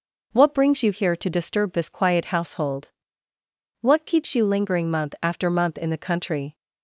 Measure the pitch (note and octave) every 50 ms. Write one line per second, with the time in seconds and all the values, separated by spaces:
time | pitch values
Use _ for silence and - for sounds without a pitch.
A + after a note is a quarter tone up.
0 | _ _ _ _ _ _ _ A3+ C#4 D4+ - C#4 C#4 C#4+ C#4+ - - G#3+ F#3+ -
1 | G#3 F3+ F3 B3+ - F#3 D#3+ F3 E3+ - - G#3 G#3 F#3 - E3+ D#3+ - _ -
2 | G3+ F3+ F3 F3 E3 - - E3+ E3+ - - - D#3 C#3+ C3+ C#3 - _ _ _
3 | _ _ _ _ _ _ _ _ _ _ _ _ _ _ _ _ - A#3+ D4 D#4
4 | _ - - E4 D#4+ - - A#3+ A3 G3+ G3 G3+ G3+ - F#3 F3 E3+ E3 D#3+ D#3
5 | D3+ C#3+ - - - E3+ E3+ _ - F3 F3 F3 F3 E3+ D#3 - E3+ D#3+ D#3+ -
6 | - - F3+ E3+ - - E3 C#3+ C#3 C#3+ _ _ _ _ _ _